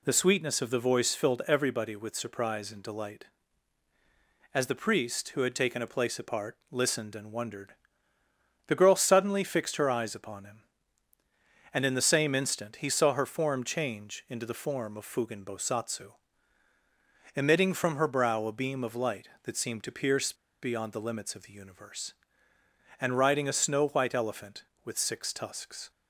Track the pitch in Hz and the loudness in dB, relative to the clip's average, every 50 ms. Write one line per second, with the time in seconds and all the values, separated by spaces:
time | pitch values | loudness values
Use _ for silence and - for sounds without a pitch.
0 | _ 147 123 - - 180 202 185 156 147 123 - 135 110 131 120 117 127 127 123 | _ 2 2 4 6 4 4 4 0 -4 -2 -2 -2 0 -2 0 2 4 4 4
1 | 120 - - - - 139 123 117 - - 151 139 147 131 117 120 110 110 107 101 | 2 2 0 2 2 2 2 2 2 2 2 2 2 0 0 0 -4 -4 -6 -8
2 | 110 107 - - - 113 - - 120 110 107 107 104 98 107 101 95 113 104 107 | -10 -8 -8 -8 -8 -8 -4 -2 -2 -2 -2 -4 -6 -10 -12 -12 -10 -8 -8 -6
3 | 107 104 104 - - - _ _ _ _ _ _ _ _ _ _ _ _ _ _ | -8 -8 -10 -16 -20 -20 _ _ _ _ _ _ _ _ _ _ _ _ _ _
4 | _ _ _ _ _ _ _ _ _ _ - 131 127 - 131 - - 214 220 170 | _ _ _ _ _ _ _ _ _ _ -2 -2 0 0 -4 -2 0 2 2 2
5 | 120 120 - - - - - 147 127 127 123 - 131 123 - 123 117 - - 135 | 2 0 -4 -6 -6 -4 -2 -2 -2 0 0 0 0 0 0 -4 -6 -4 0 0
6 | 120 117 - - 117 - 120 107 101 110 - _ _ _ 139 123 123 120 - - | 0 0 -2 -6 -8 -6 -6 -6 -6 -8 -12 _ _ _ -2 0 0 0 0 -4
7 | 107 107 104 107 104 107 107 117 120 113 101 98 98 - - _ _ _ _ _ | -6 -10 -10 -12 -12 -8 -6 -6 -6 -6 -8 -12 -14 -16 -20 _ _ _ _ _
8 | _ _ _ _ _ _ _ _ _ _ _ _ _ - 151 139 185 190 185 - | _ _ _ _ _ _ _ _ _ _ _ _ _ -2 4 8 8 8 8 6
9 | - - 190 190 190 202 196 196 185 - - 170 - - - - 147 135 123 117 | 6 6 6 6 6 4 0 0 -2 0 0 -2 -2 -2 -2 0 0 2 2 0
10 | 117 107 - 101 - 110 107 98 98 101 104 110 _ _ _ _ _ _ _ _ | -2 -4 -8 -10 -12 -14 -14 -14 -14 -18 -20 -20 _ _ _ _ _ _ _ _
11 | _ _ _ _ _ _ _ _ _ _ _ _ _ - - 139 131 135 131 127 | _ _ _ _ _ _ _ _ _ _ _ _ _ -4 -2 0 2 2 2 2
12 | - - - 156 156 147 135 135 139 - - - 104 107 - - - 139 - - | 4 4 4 4 4 4 2 0 0 -2 -4 -4 -8 -14 -10 -8 -4 -2 2 4
13 | 165 147 135 135 135 - - - 160 151 139 131 123 - - 175 156 131 110 104 | 4 4 4 2 -2 -2 -2 -2 0 0 0 -2 -4 -4 -2 -2 -2 -2 -4 -8
14 | 104 104 - - _ _ 131 117 117 113 120 - - 151 143 131 113 107 104 104 | -10 -14 -14 -16 _ _ -8 -8 -6 -6 -8 -6 -4 -4 -4 -4 -6 -6 -8 -10
15 | 101 - - 131 117 - 110 101 98 107 98 95 - - 131 120 - - - - | -12 -4 -2 -2 -2 -2 -4 -12 -10 -12 -8 -6 -2 -2 -2 -2 -2 -4 -8 -10
16 | 98 101 - _ _ _ _ _ _ _ _ _ _ _ _ _ _ _ _ _ | -10 -18 -20 _ _ _ _ _ _ _ _ _ _ _ _ _ _ _ _ _
17 | _ _ _ _ _ - _ 143 139 143 160 170 190 190 175 - - 170 151 135 | _ _ _ _ _ -8 _ 0 4 6 6 6 6 2 2 0 0 0 2 2
18 | 160 143 127 131 123 117 113 110 107 110 107 113 131 131 135 131 123 113 113 120 | 0 2 4 2 4 4 2 0 0 -2 -2 -4 -4 -4 -2 -4 -6 -4 -2 -2
19 | 127 120 104 - - - - _ _ - 110 - - 123 117 107 - 139 - - | -2 -2 -2 -4 -10 -20 -20 _ _ -8 -4 -4 -4 -4 -4 -6 -8 -10 -8 -2
20 | - 135 135 135 - - - _ _ _ _ _ - 127 117 113 110 107 98 113 | 2 2 2 2 2 -4 -6 _ _ _ _ _ -4 -4 -2 -2 -4 -4 -6 -6
21 | 107 117 113 107 98 - - 104 - - 101 101 98 98 95 - 104 101 - - | -4 -4 -6 -6 -8 -10 -12 -12 -16 -18 -18 -18 -18 -18 -18 -20 -20 -16 -12 -10
22 | - - - _ _ _ _ _ _ _ _ _ _ _ _ _ _ - - _ | -12 -12 -12 _ _ _ _ _ _ _ _ _ _ _ _ _ _ -20 -8 _
23 | 135 127 127 127 131 139 143 147 143 139 127 - - - 143 139 151 139 - 147 | -2 2 4 6 6 6 6 4 2 0 2 0 0 2 4 2 2 4 2 2
24 | 131 123 - 127 113 107 101 - 104 101 - - - _ _ _ _ 120 110 - | 0 2 0 0 -2 -2 -4 -8 -14 -16 -18 -20 -20 _ _ _ _ -8 -4 -4
25 | - - 113 - - - - - 117 104 - - - _ - - - - _ _ | -2 -2 -4 -4 -6 -8 -6 -6 -8 -8 -8 -12 -12 _ -14 -16 -16 -16 _ _
26 | _ | _